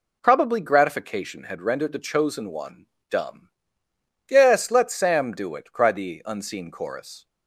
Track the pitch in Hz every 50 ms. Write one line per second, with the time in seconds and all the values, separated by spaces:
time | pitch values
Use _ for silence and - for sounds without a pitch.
0 | _ _ _ _ - 240 254 285 311 233 233 226 160 135 139 143 147 147 - 135
1 | - - - 101 85 - - 78 65 - 95 82 87 110 120 139 151 147 - -
2 | - - - 147 156 147 - 135 113 95 80 76 69 69 - - _ _ _ _
3 | _ _ - 92 78 60 - - _ _ _ _ _ _ _ _ _ _ _ _
4 | _ _ _ _ _ _ 262 269 269 254 226 - - - 220 247 233 240 - -
5 | 190 180 170 151 135 120 104 - 101 87 73 69 - _ _ - 120 113 101 98
6 | 98 90 82 78 _ 107 110 104 98 - - 95 87 85 - - 85 73 67 65
7 | - - - - _ _ _ _ _